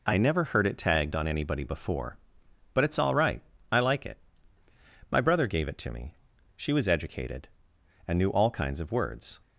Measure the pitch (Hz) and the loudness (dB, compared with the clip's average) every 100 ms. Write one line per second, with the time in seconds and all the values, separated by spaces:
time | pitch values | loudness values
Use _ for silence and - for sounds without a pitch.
0 | - 95 123 175 160 110 98 - - 80 | 2 4 4 2 2 2 2 0 2 2
1 | 76 78 78 76 76 73 67 78 - 76 | 2 -2 -2 -2 -2 -4 -4 -6 -4 -4
2 | 60 - - - - - - 127 147 - | -6 -12 -20 -20 -20 -20 -4 0 0 0
3 | 139 135 151 - - - - 120 123 143 | 0 2 0 -2 -12 -20 -2 0 2 -2
4 | - - - _ _ _ _ _ - - | -6 -14 -20 _ _ _ _ _ -20 -20
5 | - 131 135 170 117 82 71 - - 58 | -2 2 2 2 2 0 -2 -4 -8 -8
6 | 64 - _ _ _ - - 143 98 82 | -12 -14 _ _ _ -8 0 2 4 2
7 | 80 - 62 64 - _ _ _ _ _ | 0 -8 -8 -8 -12 _ _ _ _ _
8 | - 87 95 98 113 - 71 71 78 120 | -2 2 2 4 2 2 -4 -4 -4 -2
9 | 65 58 - - _ | -2 -6 -12 -14 _